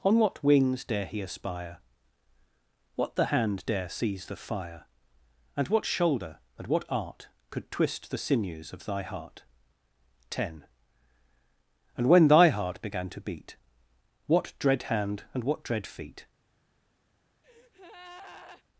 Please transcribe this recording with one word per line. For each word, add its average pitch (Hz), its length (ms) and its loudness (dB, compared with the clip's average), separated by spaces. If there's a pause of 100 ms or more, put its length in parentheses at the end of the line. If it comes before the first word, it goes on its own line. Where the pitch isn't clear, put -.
On 311 140 4
what 330 260 2
wings 135 400 6
dare 104 220 -2
he 104 160 -4
aspire? 87 560 -6 (1160)
What - 200 -4
the 156 120 2
hand 110 400 0
dare 95 240 -2
seize 98 380 -4
the 98 100 -10
fire? 85 480 -8 (720)
And 139 120 -2
what 208 180 0
shoulder 117 500 0 (220)
and - 80 -8
what 147 220 0
art 107 400 -6 (200)
Could - 220 -8
twist - 400 -2
the 123 80 -4
sinews 92 560 -2
of 95 100 -16
thy 98 160 -4
heart? 85 440 -10 (840)
Ten 80 380 -6 (1300)
And 123 140 2
when 170 180 10
thy 160 220 8
heart 95 320 -4
began 92 280 -4
to 104 120 -10
beat, - 340 -8 (720)
What 170 320 2
dread 135 240 2
hand 104 500 -2
and 123 100 -4
what 135 200 -2
dread 110 240 -4
feet? - 400 -14 (2500)